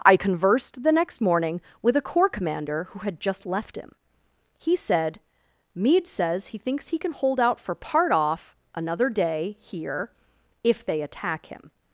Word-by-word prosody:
I 195 -1 +10
conversed 195 +7 +2
the 315 - +5
next 330 -3 +2
morning 170 -4 +1 0.2
with 240 +4 +3
a 290 - +4
corps 350 +8 +3
commander 155 - -4
who 205 - -13
had 205 -7 -6
just 195 -1 -3
left 190 +4 -4
him. - - -12 0.6
He 340 +2 +1
said: 165 - +1 0.6
"Meade 325 - +4
says 180 - +2
he 220 - -10
thinks 255 +7 -3
he 330 - -2
can 355 0 -4
hold 265 -2 0
out 240 0 +3
for 175 - -6
part 330 +3 +1
off 155 +2 +1 0.2
another 165 +10 0
day 180 0 -2
here, 175 -6 -7 0.5
if 235 0 +2
they 155 - -1
attack 160 +2 -5
him." - - -17
200 Hz, 170 wpm, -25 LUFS, 170-265 Hz, 0.6 s, I